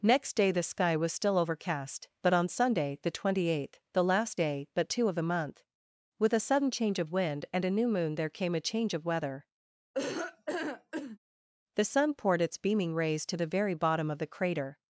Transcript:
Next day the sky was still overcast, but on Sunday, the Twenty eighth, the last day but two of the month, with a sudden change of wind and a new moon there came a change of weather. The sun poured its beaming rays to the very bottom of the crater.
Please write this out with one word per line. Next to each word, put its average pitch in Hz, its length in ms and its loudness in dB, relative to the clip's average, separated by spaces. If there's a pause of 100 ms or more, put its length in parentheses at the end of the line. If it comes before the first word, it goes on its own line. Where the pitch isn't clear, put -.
Next 240 320 2
day 196 160 4
the 175 120 0
sky 170 340 0
was 165 160 0
still 202 240 0
overcast, 160 720 -4 (140)
but 180 100 6
on 175 140 4
Sunday, 175 560 0
the 170 80 0
Twenty 190 320 -2
eighth, 160 360 -2 (140)
the 180 100 4
last 190 360 0
day 147 360 -2
but 170 160 0
two 233 200 2
of 165 80 -2
the 165 80 0
month, 165 400 -2 (560)
with 220 160 4
a 220 40 2
sudden 277 300 2
change 214 300 0
of 156 120 -2
wind 165 400 -2
and 185 140 -2
a 185 60 0
new 220 160 2
moon 170 280 0
there 160 140 -2
came 175 240 -2
a 165 80 0
change 226 320 -2
of 160 140 -4
weather. 151 400 -4 (2250)
The 208 80 2
sun 285 300 2
poured 180 280 2
its 165 160 -2
beaming 196 340 0
rays 156 340 0
to - 100 -6
the 170 100 -2
very 185 300 0
bottom 160 340 0
of 147 80 -4
the 156 80 -4
crater. 151 520 -4 (140)